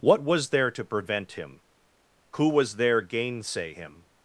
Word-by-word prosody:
What - - +5
was 155 -3 +1
there 130 -2 +3
to 120 - -8
prevent 105 -2 -4
him? 65 0 -13 0.8
Who 150 +1 +4
was 135 -9 +2
there 120 -1 +3
gainsay 115 -6 -5
him? 80 +3 -18
115 Hz, 155 wpm, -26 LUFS, 100-130 Hz, 0.8 s, What